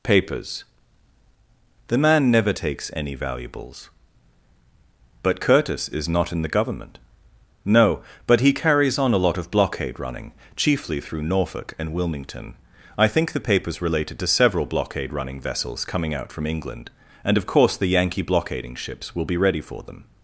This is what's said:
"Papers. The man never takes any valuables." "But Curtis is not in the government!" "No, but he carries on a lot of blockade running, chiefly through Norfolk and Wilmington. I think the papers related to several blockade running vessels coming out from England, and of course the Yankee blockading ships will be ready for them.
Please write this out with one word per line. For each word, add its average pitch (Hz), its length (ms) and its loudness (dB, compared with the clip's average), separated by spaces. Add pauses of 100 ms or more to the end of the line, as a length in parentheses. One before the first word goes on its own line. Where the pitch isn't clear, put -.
"Papers. 78 600 0 (1300)
The 117 80 2
man 151 340 4
never 107 220 4
takes 76 440 -4
any 71 200 -4
valuables." 62 720 -10 (1300)
"But 90 200 0
Curtis 131 480 2
is 76 180 -4
not 85 240 0
in 85 80 -2
the 80 80 -2
government!" 101 520 -4 (640)
"No, 104 340 6 (260)
but 117 140 6
he 135 140 6
carries 143 440 2
on 131 140 2
a 98 80 4
lot 90 160 4
of 87 140 -6
blockade 90 500 0
running, 58 320 -8 (240)
chiefly 85 460 0
through 78 220 -6
Norfolk 87 540 -2
and 80 140 -6
Wilmington. 71 600 -6 (440)
I 107 100 6
think 160 260 0
the 139 80 -2
papers 90 400 0
related 82 380 -2
to 90 80 -2
several 92 380 2
blockade 69 460 -4
running 67 300 -8
vessels 62 420 -6
coming 82 300 -2
out 65 180 -8
from 76 140 -4
England, 67 440 -6 (320)
and 104 140 2
of 104 100 0
course 127 300 6
the 98 120 0
Yankee 90 340 2
blockading 71 540 -2
ships - 380 -12
will 82 120 -2
be 87 120 -2
ready 90 220 2
for 55 220 -12
them. 50 240 -16 (180)